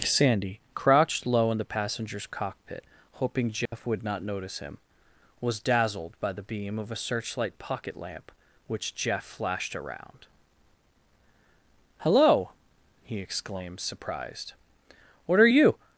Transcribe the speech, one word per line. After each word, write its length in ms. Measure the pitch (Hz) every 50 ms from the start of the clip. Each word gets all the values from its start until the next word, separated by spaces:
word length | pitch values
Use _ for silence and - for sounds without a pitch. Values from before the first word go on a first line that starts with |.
| -
Sandy, 540 | - - - 147 131 117 101 98 95 98 - _ _ _
crouched 520 | - - 135 135 143 156 - - - -
low 260 | 127 123 117 113 113
in 60 | 113
the 80 | 107 107
passenger's 640 | _ - 110 104 104 - - 113 104 - 104 -
cockpit, 560 | - - - 107 98 - _ _ - 92 - _ _ - - _ _ _
hoping 380 | - 135 123 _ 131 120 113
Jeff 340 | 107 - 120 - - - -
would 180 | 120 113 95 98
not 200 | 104 104 92 90
notice 360 | 104 101 98 92 92 - -
him, 180 | - 71 73 - _ _ _ _ _ _ _ _ _ _ _ _
was 200 | 123 120 113 110
dazzled 560 | _ - 123 117 113 110 101 98 82 85 - _
by 100 | - 101
the 120 | 95 101 98
beam 360 | - 110 104 101 101 104 110
of 120 | 107 104
a 60 | 117
searchlight 600 | - - - 123 117 113 - - 127 113 104 - _
pocket 380 | - - 131 127 - - -
lamp 340 | - 87 92 82 80 _ - - _ _ _ _ _ _
which 280 | - 117 104 - - -
Jeff 280 | - - 120 101 92 -
flashed 520 | - - - 113 92 92 92 - - -
around. 500 | 87 71 69 62 - - - - - - _ _ _ _ _ _ _ _ _ _ _ _ _ _ _ _ _ _ _ _ _ _ _ _ _ _ _ _ _ _ _ _ _ _ _
"Hello!" 520 | - 151 190 254 302 285 160 101 90 - - _ _ _ _ _ _ _ _ _ _
he 160 | - 117 101
exclaimed, 600 | 92 - - - - - 101 95 92 87 90 90
surprised. 760 | - - - - - - 87 71 60 - - - - - - _ _ _ _ _ _ _ - _ - - _ _ _
"What 120 | - 180 196
are 100 | 226
you 320 | 233 240 285 302 180 - _ _ _ _